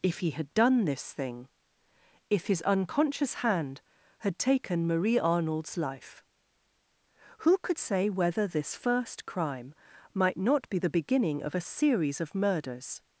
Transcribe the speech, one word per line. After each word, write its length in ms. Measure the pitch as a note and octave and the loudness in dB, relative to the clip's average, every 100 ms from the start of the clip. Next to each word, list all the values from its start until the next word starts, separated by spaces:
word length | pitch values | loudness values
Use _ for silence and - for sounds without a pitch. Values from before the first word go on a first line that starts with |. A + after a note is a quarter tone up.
If 160 | F#3 - | 0 0
he 120 | F3 | -2
had 220 | C3+ D3+ | -2 -2
done 320 | - A#3+ B3+ | 4 4 4
this 280 | F#3 C3+ - | 2 -2 -6
thing; 360 | - C3 A#2+ C3 _ _ _ _ _ _ _ _ | -6 -6 -6 -14 _ _ _ _ _ _ _ _
if 180 | G3+ - | -2 2
his 140 | F3+ | 0
unconscious 720 | - F#3+ F#3 - D4+ - C#4+ | 2 0 0 2 0 0 -4
hand 460 | - A#3+ F#3 C#3 C3+ _ _ _ _ | -2 0 0 -2 -8 _ _ _ _
had 200 | G3+ - | -6 -2
taken 480 | B3+ C4+ - E3+ E3 | 0 0 0 0 2
Marie 320 | E3 G#3 A#3+ | 2 2 2
Arnold's 580 | E3+ E3+ D#3+ D#3 D#3 F3+ | 2 2 0 -2 -4 -4
life, 460 | C#3+ C3+ - - _ _ _ _ _ _ _ _ _ _ - - | -4 -6 -14 -20 _ _ _ _ _ _ _ _ _ _ -20 0
who 180 | - F#4 | 4 4
could 200 | - E4+ | 2 -4
say 320 | - F#3+ G#3 | -2 0 0
whether 380 | F#3 F3 F3 G#3 | 2 0 2 0
this 280 | D#3+ - | -2 -4
first 500 | - B3 B3 A#3+ - | -4 0 0 -2 -10
crime 480 | - F#3+ D#3 C3 B2 - - - - | -8 -4 -4 -4 -10 -18 -20 -20 -8
might 240 | F#3+ F#3 - | 0 2 2
not 320 | G3 C#4+ - | 2 2 0
be 100 | F#3 | -2
the 100 | E3+ | 0
beginning 520 | E3+ D3+ C4 F#3 D3 | 0 2 2 2 0
of 140 | - | -2
a 60 | F#3 | -4
series 600 | - - D4+ A3+ D3 C#3 | -6 0 2 4 0 -2
of 140 | D#3+ | -4
murders 680 | F#3+ G3+ F3 C3+ B2 - - _ _ | 0 0 0 -4 -10 -10 -14 _ _